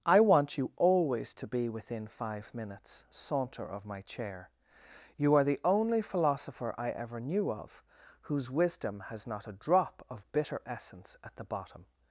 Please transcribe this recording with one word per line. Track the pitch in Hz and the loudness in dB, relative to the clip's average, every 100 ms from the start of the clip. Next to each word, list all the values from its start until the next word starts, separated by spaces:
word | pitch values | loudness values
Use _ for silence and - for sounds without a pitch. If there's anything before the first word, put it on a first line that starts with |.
"I | - 190 | 8 8
want | 220 160 143 - | 10 8 6 -2
you | 131 - | -4 4
always | 175 185 156 117 120 | 4 6 4 0 -2
to | - | -6
be | 113 123 120 | -4 -2 -2
within | 110 - 113 107 | -4 -8 -8 -8
five | - 113 107 - | -8 -6 -6 -8
minutes, | 117 107 98 - - - | -10 -8 -10 -10 -10 -8
saunter | - - 143 127 - | -6 -2 -2 -2 -6
of | 98 101 | -8 -8
my | 101 98 | -8 -10
chair. | - - 107 92 90 _ _ - - - - | -10 -8 -8 -8 -16 _ _ -20 -20 -20 -20
You | - 143 | 0 4
are | 147 | 6
the | 139 143 | 4 2
only | 170 202 226 226 | 2 2 2 0
philosopher | 214 185 156 139 - - 117 | 0 0 2 0 -6 -6 -8
I | - 120 | -4 -6
ever | - 117 117 | -4 -8 -8
knew | 123 190 170 | -4 -2 -2
of | 107 - - _ _ - _ | -4 -10 -18 _ _ -20 _
whose | - 143 127 | -4 -4 -2
wisdom | 135 175 - 110 101 | 0 2 0 -4 -6
has | 95 110 123 | -10 -8 -6
not | 104 107 | -8 -10
a | |
drop | 101 - 185 160 - - | -10 2 2 2 -10 -14
of | 113 _ | -14 _
bitter | 147 147 - | -2 -2 -8
essence | - 120 - 92 - - | -8 -8 -8 -10 -16 -14
at | - | -16
the | - | -14
bottom!" | 110 101 95 - 92 _ _ | -8 -8 -8 -16 -20 _ _